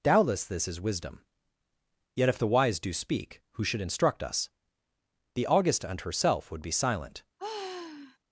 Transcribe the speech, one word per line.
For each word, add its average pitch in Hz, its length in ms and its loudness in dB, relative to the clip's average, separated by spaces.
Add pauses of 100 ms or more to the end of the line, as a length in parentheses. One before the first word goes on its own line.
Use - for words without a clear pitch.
"Doubtless 147 420 4
this 85 220 -4
is 87 140 -6
wisdom; 90 420 -6 (920)
yet 127 140 4
if 123 100 0
the 117 80 2
wise 117 320 4
do 92 140 -4
speak, - 500 -4 (100)
who 107 120 -4
should 107 160 -2
instruct 113 420 0
us? - 260 -4 (880)
The 123 100 0
August 170 400 2
Aunt 90 160 -6
herself 95 520 0
would 78 100 -8
be 82 80 -6
silent." 101 540 -2 (1080)